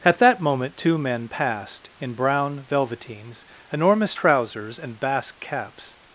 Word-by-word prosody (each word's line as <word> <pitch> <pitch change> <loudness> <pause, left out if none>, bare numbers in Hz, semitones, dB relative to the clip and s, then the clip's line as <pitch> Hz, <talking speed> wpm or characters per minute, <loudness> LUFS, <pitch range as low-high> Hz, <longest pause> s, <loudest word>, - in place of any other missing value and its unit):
At 175 -1 +6
that 245 -5 +7
moment 135 -3 -1
two 165 -1 +2
men 125 -5 -3
passed, - - -4
in 125 -3 -7
brown 140 +2 0
velveteens, 120 -4 -5 0.3
enormous 195 +6 +3
trousers, 115 - +1
and 115 -3 -12
basque 135 0 -2
caps. - - -8
135 Hz, 135 wpm, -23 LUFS, 120-150 Hz, 0.3 s, that